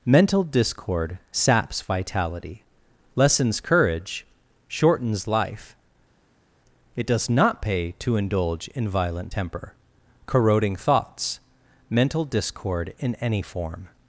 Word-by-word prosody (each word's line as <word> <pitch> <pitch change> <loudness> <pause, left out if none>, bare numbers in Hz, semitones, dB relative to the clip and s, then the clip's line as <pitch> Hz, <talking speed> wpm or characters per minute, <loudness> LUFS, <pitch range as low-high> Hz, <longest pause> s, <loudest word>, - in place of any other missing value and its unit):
Mental 195 +10 +6
discord 95 - -1
saps - - +3
vitality, 90 -2 -4 0.5
lessens 135 -4 +4
courage, 85 +4 +1 0.4
shortens 120 - +1
life. 110 -1 -2 1.2
It 120 - -3
does 120 -1 0
not 120 +3 +4
pay 90 -4 -2
to 120 -3 0
indulge 95 -5 -2
in 115 -7 -3
violent 90 -2 -3
temper, 95 -5 -7 0.5
corroding 110 -5 +3
thoughts, - - 0 0.5
mental 130 +8 +2
discord 100 - -4
in 125 -4 -2
any 110 -4 -2
form. 90 0 -9
105 Hz, 100 wpm, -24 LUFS, 90-120 Hz, 1.2 s, Mental